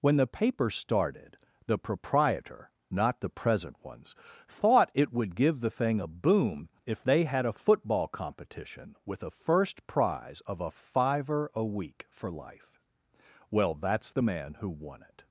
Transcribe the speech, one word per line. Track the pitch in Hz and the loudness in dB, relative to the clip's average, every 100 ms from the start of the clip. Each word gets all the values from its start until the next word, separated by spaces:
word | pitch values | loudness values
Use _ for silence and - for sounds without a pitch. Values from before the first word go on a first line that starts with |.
When | 143 147 | 4 4
the | 127 | 2
paper | - 240 - 117 | 2 -2 2 -2
started, | - - 107 78 65 - - _ _ - | -2 0 0 0 -4 -20 -20 _ _ -4
the | 107 | -2
proprietor | - 101 - 139 147 85 - - - _ _ | -2 -6 0 2 2 0 -6 -18 -20 _ _
not | 92 117 - | 0 0 0
the | 95 | -8
present | - 120 107 78 - | -2 0 0 -2 -14
ones | 65 60 - - - - - | -18 -18 -20 -20 -20 -20 -20
thought | - 208 247 180 | 0 4 6 4
it | 135 143 | 2 2
would | 117 107 | 0 -2
give | 87 143 143 | 2 2 2
the | 113 | -4
thing | - 117 110 | 0 0 0
a | 82 | -2
boom | 85 147 202 120 73 82 _ - | -2 2 4 2 -2 -12 _ -8
if | 110 | -4
they | - 151 | 2 2
had | 160 131 127 | 2 -2 -2
a | |
football | - - 214 107 104 80 | 0 2 2 2 -2 -2
competition | - 80 - 76 - 73 - - - - | -6 -10 -10 -14 -14 -14 -16 -18 -16 -10
with | 95 | -8
a | - | -10
first | _ - 175 196 - - | _ 2 2 2 -6 -4
prize | 147 107 71 62 - - | 0 0 0 -10 -14 -10
of | 90 | -6
a | 85 | -6
fiver | - _ 127 127 147 139 151 147 | -8 _ 0 2 0 -2 -4 -4
a | 110 | -4
week | 113 104 78 _ - | -4 -4 -6 _ -20
for | _ 104 | _ -8
life. | 80 64 - _ _ _ _ _ _ _ _ _ | -8 -12 -18 _ _ _ _ _ _ _ _ _
Well, | 104 95 | 2 2
that's | 76 92 107 - | 0 -2 -2 -2
the | - | 0
man | 117 85 71 78 | 0 -2 -8 -8
who | 98 | -8
won | 76 73 65 | -8 -12 -16
it. | - - _ | -20 -20 _